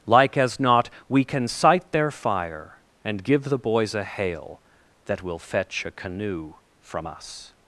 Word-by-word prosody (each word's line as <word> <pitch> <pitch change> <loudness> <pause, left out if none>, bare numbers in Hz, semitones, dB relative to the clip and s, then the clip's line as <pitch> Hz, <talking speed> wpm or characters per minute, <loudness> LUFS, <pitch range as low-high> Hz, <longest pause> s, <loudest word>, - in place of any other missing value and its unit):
Like 135 +1 +7
as 130 -2 +2
not 120 -2 +5 0.2
we 135 +2 +4
can 130 -2 -2
sight 170 +8 +4
their 150 -2 +2
fire, 80 - -5 0.2
and 105 -3 -5
give 140 +7 +3
the 140 0 0
boys 110 -3 0
a 105 - -2
hail 90 -3 -6 0.4
that 100 -2 -4
will 85 -2 -7
fetch - - -3
a - - -8
canoe 90 -5 -8 0.2
from - - -9
us." - - -13
115 Hz, 165 wpm, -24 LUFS, 95-135 Hz, 0.4 s, Like